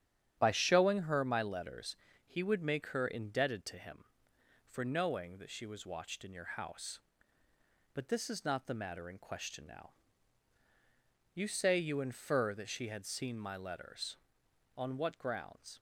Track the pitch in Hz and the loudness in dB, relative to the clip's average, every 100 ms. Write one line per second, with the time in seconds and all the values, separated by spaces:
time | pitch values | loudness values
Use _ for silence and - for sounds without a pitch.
0 | _ _ _ _ 110 - - 180 190 202 | _ _ _ _ 4 4 8 8 8 4
1 | 160 147 131 117 107 90 85 64 - - | 2 2 4 2 2 -2 -4 -8 -10 -14
2 | - - _ 175 185 208 151 151 - 135 | -20 -20 _ -4 0 2 2 0 0 -2
3 | 127 117 107 113 139 107 - 87 - - | 0 -2 -2 2 2 0 -6 -10 -12 -14
4 | - _ _ _ _ _ _ - 123 156 | -18 _ _ _ _ _ _ -4 0 2
5 | 180 113 87 95 - - 110 104 92 82 | 2 0 -4 -10 -12 -8 -8 -8 -6 -6
6 | 80 - 95 90 85 - 85 - - - | -6 -10 -8 -10 -8 -6 -8 -8 -10 -10
7 | _ _ _ _ _ _ _ _ _ - | _ _ _ _ _ _ _ _ _ -10
8 | 135 233 - 208 151 135 - 117 95 87 | -2 -2 0 -4 0 0 0 -4 -4 -6
9 | 87 95 - - - - 78 - - _ | -8 -12 -10 -8 -6 -10 -14 -14 -16 _
10 | _ _ _ _ _ _ _ _ _ _ | _ _ _ _ _ _ _ _ _ _
11 | _ _ _ 175 208 - 190 180 156 143 | _ _ _ -4 -2 4 6 6 4 0
12 | 131 120 - 143 110 104 98 - 117 107 | 0 -4 4 4 4 0 -6 -4 -4 -6
13 | - - 131 117 101 95 92 87 - - | -6 -4 -4 -4 -4 -6 -6 -8 -10 -10
14 | - - _ _ _ _ _ - 131 131 | -10 -10 _ _ _ _ _ -4 -4 0
15 | 165 - 127 110 71 - - - | -2 0 -2 -2 -4 -12 -16 -16